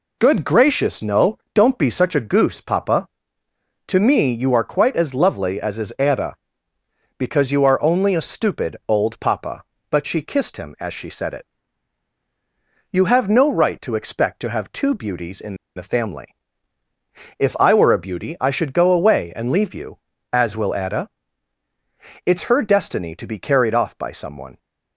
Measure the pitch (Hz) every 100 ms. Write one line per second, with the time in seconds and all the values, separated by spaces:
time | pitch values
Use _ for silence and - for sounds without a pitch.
0 | _ _ 247 226 135 175 285 - 104 -
1 | 104 101 170 - _ - 240 262 131 -
2 | 180 151 110 214 156 - - 98 - 127
3 | 196 _ _ _ _ _ _ _ - 185
4 | 220 285 139 117 131 123 113 - 240 170
5 | 156 127 180 110 92 98 107 104 101 -
6 | 143 120 82 - _ _ _ _ _ _
7 | _ _ 123 151 135 143 135 131 156 180
8 | 196 180 - - 220 - 82 - - 107
9 | 110 - 123 101 - 62 _ _ _ 151
10 | - 165 - 277 - - 76 - 87 -
11 | 85 - 87 65 - _ _ _ _ _
12 | _ _ _ _ _ _ _ _ _ 180
13 | 185 247 196 220 294 180 131 85 - 110
14 | - - 113 - 113 113 101 - 277 233
15 | 107 87 87 92 104 98 _ - 90 123
16 | 110 73 57 _ _ _ _ _ _ _
17 | _ - - _ 135 - 143 220 143 104
18 | 92 87 110 170 135 135 147 170 180 180
19 | 196 156 92 - 120 170 208 82 65 -
20 | _ _ _ 123 117 101 101 - 95 107
21 | 208 _ _ _ _ _ _ _ _ _
22 | - - - 180 - 254 233 202 - 107
23 | 85 80 107 107 - 139 117 117 104 _
24 | 64 - - 71 67 - _ _ _